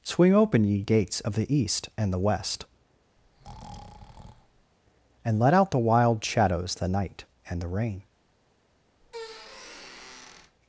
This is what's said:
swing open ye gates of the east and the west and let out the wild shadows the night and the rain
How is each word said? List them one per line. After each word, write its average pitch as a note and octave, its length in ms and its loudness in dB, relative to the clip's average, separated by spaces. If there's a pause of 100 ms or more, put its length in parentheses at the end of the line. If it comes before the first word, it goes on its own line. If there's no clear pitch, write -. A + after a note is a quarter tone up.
swing F#3 300 2
open G3+ 320 2
ye G2+ 160 0
gates G#2+ 400 -2
of G#2+ 140 -6
the A2 180 -4
east B2+ 420 -4
and G2+ 160 -2
the F#2 80 -4
west - 460 -4 (2500)
and A2 140 -2
let B2+ 160 6
out F#3+ 160 6
the C#3 80 0
wild A#2 460 4
shadows F2+ 500 0
the - 140 -4
night - 360 -4 (240)
and F2+ 120 -6
the F2 80 -6
rain G2 360 -6 (2750)